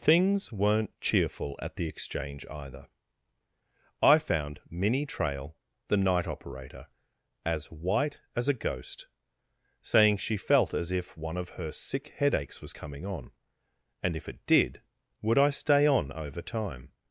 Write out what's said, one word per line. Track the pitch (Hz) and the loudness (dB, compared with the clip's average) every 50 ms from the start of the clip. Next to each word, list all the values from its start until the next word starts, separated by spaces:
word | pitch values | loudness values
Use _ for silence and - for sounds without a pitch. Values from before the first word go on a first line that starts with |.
Things | - - 165 170 185 196 202 196 - - | 6 6 6 6 6 2 2 0 -2 -4
weren't | 110 98 101 104 107 107 - - _ _ | 0 2 4 4 4 2 0 -2 _ _
cheerful | - - - 98 85 76 - - 80 71 69 - | -4 2 2 4 2 2 -2 -4 -6 -6 -4 -6
at | - 80 _ | -8 -8 _
the | - 85 | -4 -4
Exchange | 78 - - - - - 73 69 71 71 69 71 71 | -4 -4 -6 -8 -6 -4 -6 -6 -6 -8 -10 -10 -8
either. | 73 76 71 67 64 65 67 _ _ _ _ _ _ _ _ _ _ _ _ _ _ _ _ _ _ _ _ _ _ _ | -8 -8 -8 -10 -10 -12 -16 _ _ _ _ _ _ _ _ _ _ _ _ _ _ _ _ _ _ _ _ _ _ _
I | - 127 151 | 6 6 6
found | 156 - - 90 78 73 73 76 - _ - | 6 4 0 0 0 0 -4 -8 -10 _ -10
Minnie | 85 87 95 107 123 139 147 | -4 0 0 2 2 0 -2
Trail, | - - - 85 76 69 67 69 76 - _ _ _ _ _ _ - | -6 -2 -2 -2 0 0 -4 -6 -10 -12 _ _ _ _ _ _ 0
the | 104 | 2
night | 101 95 95 90 87 85 | 4 4 4 4 4 2
operator, | - 76 - - 71 65 65 67 67 - 65 67 _ _ _ _ _ _ _ _ _ _ _ _ | 0 -6 -6 -6 -10 -8 -8 -10 -10 -12 -14 -14 _ _ _ _ _ _ _ _ _ _ _ _
as | 82 82 78 - | -2 -2 -2 -4
white | - 82 78 82 90 101 120 147 147 - - _ _ _ | -8 -12 -6 -2 0 0 0 0 -2 -6 -12 _ _ _
as | - 120 | -2 0
a | 139 139 | 0 -2
ghost, | 113 - 82 67 64 65 - - - - _ _ _ _ _ _ _ _ _ _ _ _ _ _ _ | 0 -2 -2 -2 -2 -8 -12 -14 -14 -14 _ _ _ _ _ _ _ _ _ _ _ _ _ _ _
saying | _ - - 113 107 107 104 | _ 2 4 6 6 6 4
she | 101 - - 110 | 0 -2 -4 -4
felt | 98 - - 147 131 104 - - | -4 0 2 4 4 4 2 -2
as | 76 87 82 | -4 -2 0
if | 92 90 87 - - | -2 -2 -2 -4 -10
one | 80 78 80 85 | -8 -6 -4 -2
of | 90 90 - | -4 -4 -6
her | - - 85 78 76 | -6 -6 -6 -4 -4
sick | - - - - 139 - - - | -4 -4 -2 -2 -4 -6 -8 -4
headaches | - 139 143 131 78 73 - - - | -2 0 0 0 0 -2 -4 -10 -12
was | - 73 | -10 -10
coming | - - - 76 71 71 87 | -10 -8 -8 -8 -8 -8 -6
on | 101 95 76 62 - _ _ _ _ _ _ _ _ _ _ _ _ _ _ - | -6 -6 -6 -8 -12 _ _ _ _ _ _ _ _ _ _ _ _ _ _ -4
and | 92 82 | -2 -2
if | 78 - - | -2 -6 -8
it | 64 - _ | -12 -10 _
did | - 160 143 85 62 67 - _ _ _ _ _ _ _ _ - | 4 4 4 4 2 -4 -14 _ _ _ _ _ _ _ _ 0
would | 110 117 139 | 2 4 4
I | 143 147 | 4 2
stay | 143 - - - 147 143 147 | 0 -2 2 2 4 4 6
on | 151 139 110 73 67 | 4 4 2 0 -2
over | 60 80 78 73 67 87 - | -6 -6 -6 -4 -6 -6 -6
time? | - - 113 107 92 67 62 64 - _ _ _ _ | -4 -4 -4 -4 -4 -6 -8 -12 -16 _ _ _ _